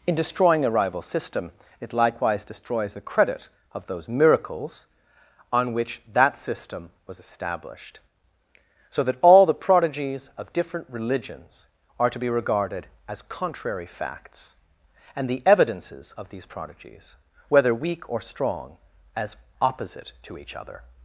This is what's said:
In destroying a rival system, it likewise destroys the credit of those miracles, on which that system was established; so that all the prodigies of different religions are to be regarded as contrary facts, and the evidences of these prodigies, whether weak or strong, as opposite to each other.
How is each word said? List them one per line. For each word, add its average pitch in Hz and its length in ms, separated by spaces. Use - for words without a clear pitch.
In 170 80
destroying 160 500
a 117 60
rival 95 300
system, 92 500
it 117 140
likewise 117 500
destroys 110 520
the 101 80
credit - 480
of - 140
those 87 220
miracles, 131 800
on 123 220
which 117 260
that 127 260
system 90 520
was 95 140
established; 82 800
so 139 140
that 123 160
all 185 240
the 160 180
prodigies 143 760
of 104 160
different 170 360
religions 113 760
are 123 100
to 123 100
be 123 120
regarded 104 560
as 104 100
contrary 113 680
facts, - 680
and 135 140
the 127 160
evidences 117 680
of 104 180
these 92 160
prodigies, - 720
whether 127 260
weak 160 340
or 113 120
strong, 85 560
as 110 200
opposite - 500
to 90 120
each - 180
other. - 300